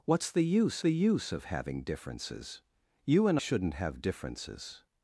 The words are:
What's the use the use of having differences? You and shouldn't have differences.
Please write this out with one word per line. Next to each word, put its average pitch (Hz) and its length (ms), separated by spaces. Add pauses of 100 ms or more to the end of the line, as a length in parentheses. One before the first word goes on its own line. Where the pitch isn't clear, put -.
What's 165 260
the 170 120
use 190 400
the 165 120
use 180 420
of 73 140
having 67 380
differences? 60 760 (420)
You 190 240
and 165 100
shouldn't 92 380
have 76 260
differences. - 840 (180)